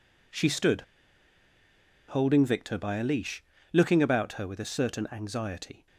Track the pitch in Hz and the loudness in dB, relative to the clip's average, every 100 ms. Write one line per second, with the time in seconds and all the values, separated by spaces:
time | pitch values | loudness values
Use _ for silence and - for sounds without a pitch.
0 | _ _ _ - 156 - 175 98 - _ | _ _ _ -2 0 2 0 0 -6 _
1 | _ _ _ _ _ _ _ _ _ _ | _ _ _ _ _ _ _ _ _ _
2 | _ 135 135 143 131 113 - 104 104 104 | _ 0 4 4 4 0 -2 -6 -4 -4
3 | 123 139 98 - _ _ _ 165 165 170 | -2 -4 -6 -14 _ _ _ 2 4 4
4 | 139 123 101 - 95 95 104 - 120 110 | 4 2 -2 -8 -10 -8 -8 -2 -2 -2
5 | 107 113 104 117 107 90 - - _ | -8 -8 -8 -6 -6 -8 -12 -18 _